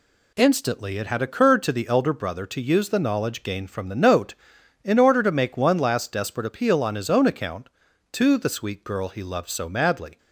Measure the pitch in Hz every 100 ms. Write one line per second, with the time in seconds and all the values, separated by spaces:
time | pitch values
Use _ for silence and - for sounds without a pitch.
0 | _ _ _ - 269 269 - - 101 98
1 | 104 117 131 - 269 262 - 120 107 123
2 | 135 143 95 85 98 - 123 175 208 208
3 | 131 104 113 113 - 95 98 - 95 101
4 | 226 180 101 - _ _ _ _ 196 220
5 | 262 254 214 147 127 - 139 180 127 120
6 | - 104 101 - 110 - 240 165 113 104
7 | 98 208 262 - 95 87 - _ _ _
8 | _ - 262 277 - - 107 101 - 101
9 | 95 - 92 90 85 - 85 101 160 170
10 | 80 - _